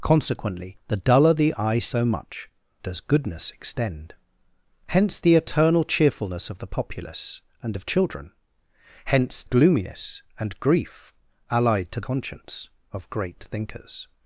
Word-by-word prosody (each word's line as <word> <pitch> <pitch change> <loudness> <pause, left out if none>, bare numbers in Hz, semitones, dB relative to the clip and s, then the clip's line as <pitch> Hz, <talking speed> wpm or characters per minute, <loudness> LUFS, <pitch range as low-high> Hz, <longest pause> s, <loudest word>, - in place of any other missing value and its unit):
Consequently, 100 - 0
the 105 - -2
duller 130 - +6
the 155 0 +2
eye 110 +3 0
so 120 0 +2
much 115 -2 -4 0.3
does 90 -1 -5
goodness 140 - 0
extend! 85 -9 -4 0.7
Hence 190 +2 +3
the 170 -1 +6
eternal 160 +1 +4
cheerfulness 105 - +1
of - - -11
the - - -9
populace - - -7 0.2
and 110 -3 -5
of 95 - -9
children! 175 - -1 0.7
Hence 130 -2 +2
gloominess 130 - +2 0.2
and 105 -2 -6
grief - - -1 0.4
(allied 115 -6 +1
to - - -5
conscience) 130 -1 -7 0.2
of 95 -3 -10
great 95 -5 -6
thinkers. 110 0 -10
120 Hz, 125 wpm, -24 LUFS, 100-155 Hz, 0.7 s, duller